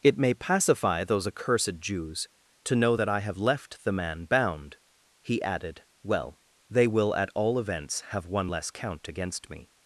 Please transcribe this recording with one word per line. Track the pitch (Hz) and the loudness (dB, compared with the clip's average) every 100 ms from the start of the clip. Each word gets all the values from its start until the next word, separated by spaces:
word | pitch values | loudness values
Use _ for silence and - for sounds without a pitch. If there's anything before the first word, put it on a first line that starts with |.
It | 143 135 | 6 6
may | 131 | 2
pacify | 120 - 190 - 143 107 85 | 2 0 2 4 4 2 0
those | 92 104 92 | 0 0 0
accursed | - - 117 - 82 | -6 -2 0 0 -4
Jews | 98 95 80 80 - _ _ _ | -6 -6 -6 -8 -10 _ _ _
to | - | -2
know | 120 117 117 | 2 4 4
that | 104 | 2
I | 101 | 0
have | 104 92 | -2 0
left | 110 139 - - | 0 0 -4 -6
the | - | -2
man | 95 85 80 85 | -2 -4 -6 0
bound," | 131 113 78 73 - _ _ _ _ | 2 2 -4 -12 -20 _ _ _ _
he | - 117 | -4 -2
added;" | - 90 85 78 _ _ | -2 -4 -6 -12 _ _
well | 101 95 64 - _ _ _ | -2 -2 -2 -12 _ _ _
they | 117 120 | 4 4
will | 110 104 | 4 2
at | - 98 | 2 0
all | - 107 123 | 0 0 0
events | 104 85 73 - - | -2 -6 -4 -8 -6
have | 104 85 | -8 -2
one | 98 92 | -2 0
less | 85 - | -4 -6
count | - 117 78 - | -8 -8 -8 -10
against | 82 92 - - | -6 -6 -8 -12
me." | 78 - _ | -16 -16 _